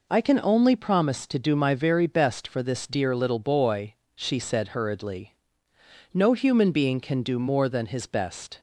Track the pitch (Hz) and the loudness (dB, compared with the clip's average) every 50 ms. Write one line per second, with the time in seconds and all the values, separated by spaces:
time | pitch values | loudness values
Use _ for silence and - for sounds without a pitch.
0 | _ _ - 220 233 - 285 247 - 196 214 233 240 254 254 247 - - 202 180 | _ _ -2 0 2 4 2 2 4 2 4 4 4 4 4 2 0 0 2 2
1 | 160 143 123 - - _ - 139 113 151 147 147 143 139 139 123 151 165 170 170 | 2 0 -2 -4 -8 _ -6 -2 0 0 0 2 2 0 0 0 0 0 2 2
2 | 175 160 _ 165 151 127 - - - - - 131 123 131 127 - - - - 143 | 0 0 _ 2 2 2 0 -6 -14 -8 -6 -6 -4 -4 -4 -6 -6 -6 -2 -2
3 | 135 131 127 123 127 123 120 113 107 139 143 147 131 117 107 104 104 107 _ _ | 0 0 0 0 0 -2 -2 -2 -2 -2 0 2 2 0 0 -2 -6 -10 _ _
4 | _ _ _ - - - 139 123 - - - 113 107 - - 123 113 104 104 95 | _ _ _ -10 -6 -4 -4 -4 -4 -2 -2 -2 -4 -4 -6 -6 -4 -4 -6 -6
5 | 104 101 95 92 101 - _ _ _ _ _ _ _ _ _ _ _ - - - | -8 -8 -8 -10 -12 -16 _ _ _ _ _ _ _ _ _ _ _ -20 -20 -20
6 | - _ - 180 190 226 254 226 - 269 254 226 208 185 147 151 139 131 131 127 | -20 _ -2 2 2 2 2 2 2 2 4 4 4 4 4 2 2 2 0 -2
7 | - - 139 131 117 135 127 120 123 131 139 139 135 127 123 123 113 98 135 123 | -2 -2 -4 -2 -2 -2 -2 -2 -2 0 0 0 0 0 -2 -4 -4 -4 -6 -8
8 | - - - 110 95 87 - - - - - - | -8 -4 -4 -4 -4 -4 -8 -14 -16 -18 -18 -20